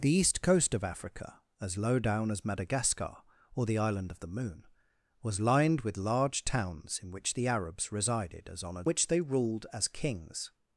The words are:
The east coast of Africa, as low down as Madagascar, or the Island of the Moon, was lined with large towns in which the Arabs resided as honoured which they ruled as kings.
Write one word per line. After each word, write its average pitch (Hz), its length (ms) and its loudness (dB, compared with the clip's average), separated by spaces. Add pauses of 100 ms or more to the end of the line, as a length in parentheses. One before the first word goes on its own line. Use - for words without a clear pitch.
The 139 80 4
east 180 320 4
coast 180 320 4
of 101 100 0
Africa, - 580 -8 (180)
as 95 180 -6
low 117 220 2
down 110 320 0
as 104 120 -4
Madagascar, 101 720 -2 (360)
or 123 140 0
the 110 100 2
Island 104 320 0
of 90 100 -12
the - 60 -12
Moon, 92 400 -8 (560)
was 107 180 -2
lined 139 420 4
with 110 140 -2
large 120 480 0
towns 90 600 -2
in 90 80 -10
which - 240 -4
the 123 120 0
Arabs 98 440 -2
resided 104 580 -2
as 92 140 -10
honoured 90 260 -2
which 165 240 2
they 170 120 4
ruled 127 520 0
as 110 160 -2
kings. 87 640 -6 (240)